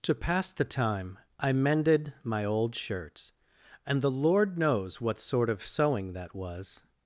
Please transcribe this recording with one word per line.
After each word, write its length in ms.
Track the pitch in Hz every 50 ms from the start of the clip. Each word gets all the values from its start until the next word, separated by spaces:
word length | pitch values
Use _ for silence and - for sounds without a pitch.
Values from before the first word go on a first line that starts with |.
| -
To 120 | - 147
pass 360 | - - 160 175 185 180 -
the 140 | - - 143
time 540 | - - 131 120 110 104 98 92 92 95 - _ _ _ -
I 140 | - 139 131
mended 600 | 135 135 139 151 156 151 160 156 151 151 147 - - -
my 200 | 120 110 107 104
old 300 | 104 107 110 113 117 117
shirts, 600 | - - - 104 92 82 76 _ - - - _ _ _ _ _ _ - - - - _
and 160 | - 139 139
the 80 | 127 139
Lord 480 | 131 135 139 160 180 202 208 196 180
knows 420 | 165 160 156 127 104 95 92 - -
what 200 | 117 113 107 -
sort 280 | - - - 123 120
of 160 | 113 110 95 -
sewing 500 | - - - 151 147 135 104 95 92 90
that 200 | 90 90 85 -
was! 480 | 95 95 90 87 90 95 - - - _ _ _ _ _